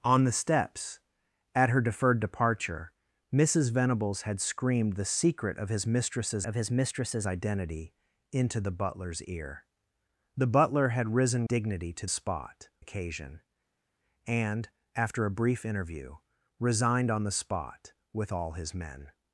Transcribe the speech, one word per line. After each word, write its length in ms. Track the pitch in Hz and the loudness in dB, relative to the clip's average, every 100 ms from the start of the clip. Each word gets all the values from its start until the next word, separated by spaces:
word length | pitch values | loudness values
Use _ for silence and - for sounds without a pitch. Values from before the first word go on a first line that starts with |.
On 200 | 123 131 | 6 6
the 80 | 131 | 6
steps, 680 | - - 156 90 - - - _ _ _ _ _ | 4 2 2 2 -6 -12 -14 _ _ _ _ _
at 160 | 127 127 | 4 6
her 100 | 131 | 6
deferred 420 | 117 - 127 120 | 2 2 4 4
departure, 720 | 107 - 117 110 - 80 82 _ _ _ _ | 0 2 2 2 -4 -8 -12 _ _ _ _
Missus 380 | 131 156 170 131 | 2 4 4 2
Venables 540 | 120 127 113 104 98 | 2 2 2 0 -2
had 180 | 107 101 | -4 -4
screamed 540 | - - 127 123 110 | -4 -2 0 2 2
the 100 | 98 | 0
secret 540 | 95 - 170 - 104 - | -2 2 2 2 -4 -4
of 100 | 101 | -4
his 160 | 107 | -2
mistress's 640 | 113 120 120 123 110 107 101 | 0 0 0 -4 -2 -2 -2
of 100 | |
his 140 | 113 107 | -2 0
mistress's 580 | 120 131 - 120 117 101 | 0 0 -2 -4 -2 -2
identity 680 | 92 104 101 85 80 80 _ _ _ _ | -2 -2 -2 -4 -6 -10 _ _ _ _
into 280 | 135 123 117 | 0 0 0
the 100 | 98 | -4
butler's 520 | 87 98 - 90 82 | -2 -4 -4 -8 -8
ear. 420 | - 85 71 69 _ _ _ _ _ _ _ - | -8 -8 -8 -12 _ _ _ _ _ _ _ -2
The 80 | 127 | 2
butler 420 | 135 156 143 131 | 4 4 4 2
had 240 | 123 110 | 2 0
risen 320 | 117 127 123 113 | 2 2 2 0
dignity 460 | 120 107 92 85 | 0 0 -4 -6
to 160 | 85 95 | -8 -6
spot 640 | - - 82 62 - - _ | -6 -4 -6 -8 -18 -20 _
occasion, 600 | - 101 87 76 69 76 _ _ _ _ _ _ _ _ - | -12 -8 -6 -8 -12 -16 _ _ _ _ _ _ _ _ -2
and, 440 | 117 107 107 113 _ _ - | 0 0 -2 -6 _ _ -2
after 300 | 113 - 104 | -2 0 -2
a 100 | 98 | 2
brief 300 | 117 123 113 | 0 0 -2
interview, 500 | 104 85 80 65 73 _ _ _ _ | -4 -4 -8 -12 -16 _ _ _ _
resigned 520 | 120 110 120 123 123 | 0 2 4 2 2
on 140 | 107 | 0
the 60 | 104 | -2
spot 640 | - - 92 65 - - _ _ | -4 -4 -6 -6 -14 -20 _ _
with 180 | 110 107 | -6 -4
all 220 | 92 82 | -4 -4
his 200 | 82 78 | -6 -8
men. 380 | 90 80 67 73 _ _ | -8 -10 -12 -18 _ _